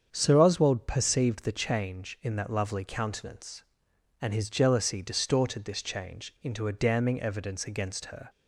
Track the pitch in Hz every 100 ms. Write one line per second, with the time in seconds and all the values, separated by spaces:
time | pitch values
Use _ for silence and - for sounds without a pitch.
0 | _ - - 143 175 170 151 123 - 135
1 | - 135 123 110 - - - 117 95 92
2 | 95 - 127 107 101 107 104 101 95 -
3 | 110 98 98 - - - _ _ _ _
4 | _ _ 117 110 104 - 131 123 - 101
5 | 92 - - 135 127 110 104 95 - 101
6 | 90 82 - _ 143 110 107 101 120 117
7 | 123 123 113 104 101 95 - 104 95 -
8 | - - - _